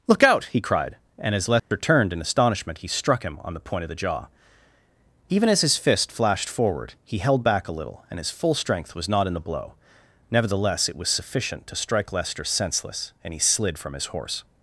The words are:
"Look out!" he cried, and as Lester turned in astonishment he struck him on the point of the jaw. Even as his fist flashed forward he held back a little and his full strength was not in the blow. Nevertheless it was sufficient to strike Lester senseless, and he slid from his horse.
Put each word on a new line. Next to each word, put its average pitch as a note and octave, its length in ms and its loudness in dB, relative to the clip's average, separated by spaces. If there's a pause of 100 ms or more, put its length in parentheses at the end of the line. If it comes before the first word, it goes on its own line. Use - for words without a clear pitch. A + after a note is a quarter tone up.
"Look A3 160 8
out!" C4 220 6
he - 160 0
cried, D2+ 360 0 (220)
and F#2+ 160 -2
as G2 120 -2
Lester A2+ 300 2
turned A#2+ 340 4
in E2+ 100 -4
astonishment G#2 580 0
he F#2 80 -12
struck - 380 0
him D2+ 180 -8
on E2 120 -8
the E2 60 -8
point F2+ 240 -4
of E2 60 -6
the D#2 60 -8
jaw. D#2+ 320 -4 (1000)
Even G#3 200 4
as G3+ 120 4
his D3+ 160 2
fist - 340 2
flashed G#2 380 0
forward F2 460 -2 (100)
he A2 140 -4
held B2+ 240 2
back G#2+ 240 2
a F2 60 -6
little D#2 360 -10
and - 100 -8
his D2+ 120 -6
full D#3+ 240 0
strength - 400 -2
was F2 140 -6
not G2+ 180 2
in F2+ 60 -2
the E2+ 80 -2
blow. D#2 340 -8 (560)
Nevertheless G2+ 580 2
it - 80 -8
was E2+ 120 -4
sufficient - 580 -4
to - 80 -14
strike - 380 -2
Lester F2 320 -4
senseless, - 680 -4 (120)
and E2+ 80 -6
he D#2 60 -8
slid F#2 400 2
from C#2 140 -8
his C#2 140 -6
horse. - 380 -8 (180)